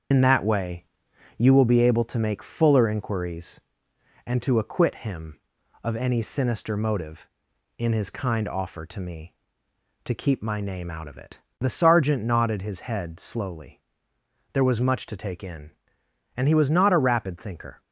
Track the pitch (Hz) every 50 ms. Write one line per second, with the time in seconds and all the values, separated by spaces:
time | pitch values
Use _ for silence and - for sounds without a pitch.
0 | _ _ 139 131 127 127 135 101 82 107 107 101 92 90 87 85 _ _ _ _
1 | _ _ _ _ - - _ - 113 131 131 135 131 113 120 120 120 123 117 117
2 | 117 - - 117 110 107 104 - - - - - 160 151 143 135 117 107 107 107
3 | - - 104 92 87 87 85 82 82 - - - _ _ _ _ _ _ _ _
4 | _ _ _ _ _ 117 123 123 - - 123 113 104 _ - - 170 - - -
5 | - 110 90 80 80 78 - _ _ _ _ _ _ _ _ _ - 117 110 110
6 | 127 127 123 120 110 - - - 127 123 117 - - - 107 104 110 110 107 95
7 | 80 78 78 - - _ _ _ _ _ _ _ _ _ _ - 117 117 110 110
8 | 101 - - - - 127 117 113 107 87 67 95 92 90 - 85 80 - - 98
9 | 92 87 85 80 80 - _ _ _ _ _ _ _ _ _ _ _ _ _ _
10 | _ - 117 - - 139 135 - 104 113 107 104 101 101 95 90 87 87 80 80
11 | 78 73 64 - 50 - - _ _ _ _ _ 120 127 - - 170 165 170 175
12 | 131 143 147 120 101 117 120 117 117 113 110 98 95 107 98 - - - 117 104
13 | 87 82 82 85 - - - 120 101 92 85 80 71 62 - _ _ _ _ _
14 | _ _ _ _ _ _ _ _ _ _ _ 139 135 127 123 107 123 131 131 123
15 | - - 104 - - 104 90 - - 90 85 78 76 78 _ _ _ _ _ _
16 | _ _ _ _ _ _ _ - 131 143 156 156 147 131 156 175 190 202 190 160
17 | 131 127 120 117 - 95 87 - - 107 90 80 - 71 57 _ _ _